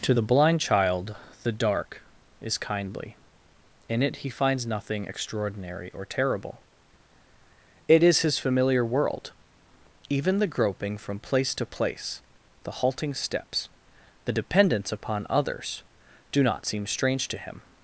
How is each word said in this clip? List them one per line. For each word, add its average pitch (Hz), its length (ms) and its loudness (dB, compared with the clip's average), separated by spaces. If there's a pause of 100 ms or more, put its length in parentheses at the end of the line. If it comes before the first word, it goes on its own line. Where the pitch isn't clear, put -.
To 127 120 4
the 120 80 4
blind 147 400 4
child 95 520 2 (300)
the 120 80 0
dark 107 500 -2 (400)
is - 160 -4
kindly. 101 600 -6 (720)
In 117 120 2
it 135 160 0
he 139 120 -6
finds 135 360 0
nothing 107 440 -4
extraordinary 95 880 -6
or 95 100 -8
terrible. 127 560 -2 (1300)
It 160 140 10
is 170 180 6
his 151 160 0
familiar 127 480 2
world; 127 460 -2 (760)
even 156 300 2
the 208 80 2
groping 104 520 0
from 101 200 -6
place 135 360 0
to 120 100 -2
place, - 560 -4 (440)
the 98 80 -6
halting 135 420 -2
steps, - 540 -6 (580)
the 117 60 -2
dependence 117 600 2
upon 104 380 -4
others, - 540 -2 (500)
do 139 100 4
not 110 220 0
seem 104 220 -4
strange 131 420 -2
to - 80 -6
him. - 240 -12 (220)